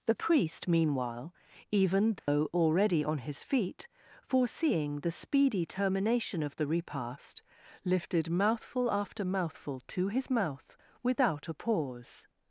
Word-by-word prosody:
The 225 - +4
priest, 215 - +1
meanwhile, 145 -4 0 0.4
even 200 +2 +4
though 145 -4 0
already 170 0 +3
on 155 0 -1
his 140 +2 -6
feet, 250 - -1 0.4
foreseeing 225 - +1
the 170 - 0
speedy 265 - +2
termination 195 +1 0
of 145 -2 -4
the 150 - -1
repast, 140 -6 -4 0.4
lifted 175 -2 0
mouthful 225 +7 +1
after 205 +1 -2
mouthful 160 -8 -3
to 180 +1 -1
his 255 +6 -2
mouth 190 - -2 0.3
without 245 - +1
a 165 - -4
pause. 140 - -3
180 Hz, 125 wpm, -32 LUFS, 150-215 Hz, 0.4 s, The